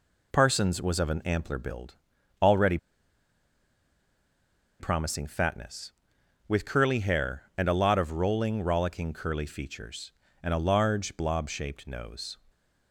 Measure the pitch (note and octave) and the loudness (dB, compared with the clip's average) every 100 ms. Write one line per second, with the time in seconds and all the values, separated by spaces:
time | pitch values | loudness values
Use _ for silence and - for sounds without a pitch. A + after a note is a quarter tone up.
0 | _ _ _ - C3+ - G2 F2+ F2+ E2+ | _ _ _ 4 4 4 2 2 0 0
1 | D#2 D#2 F2 E2+ D#2+ C#2 B1+ A#1+ B1 _ | 0 0 0 -2 -2 -6 -6 -10 -14 _
2 | _ _ _ _ F#2+ G2+ G2+ F2 _ _ | _ _ _ _ 4 6 4 2 _ _
3 | _ _ _ _ _ _ _ _ _ _ | _ _ _ _ _ _ _ _ _ _
4 | _ _ _ _ _ _ _ _ - E2 | _ _ _ _ _ _ _ _ -2 0
5 | D#2 - C#2+ - E2 - - - - _ | 0 -4 -8 -2 -2 -2 -14 -14 -16 _
6 | _ _ _ _ - G#2+ - C#3 C3+ B2+ | _ _ _ _ 0 0 2 2 2 2
7 | G2 E2 C2 C2 _ - F2+ F2+ G2 G2+ | 0 0 0 -6 _ -2 2 4 4 4
8 | D#2+ D#2+ F#2 A2 A2 A2 F2 E2+ F2+ - | 0 0 0 0 -2 -2 0 0 0 -4
9 | E2 D#2 E2 D2+ D2+ - C2+ - A1+ - | -6 -4 -4 -4 -4 -8 -10 -10 -14 -14
10 | - _ _ _ F2 E2 E2+ G2+ G#2+ G#2+ | -16 _ _ _ -2 0 2 4 2 0
11 | F#2+ - D#2+ D#2+ D2+ - C#2+ C#2 - B1 | -4 -4 -2 -2 -4 -8 -8 -10 -12 -12
12 | A1+ A1 - - _ _ _ _ _ | -12 -12 -14 -16 _ _ _ _ _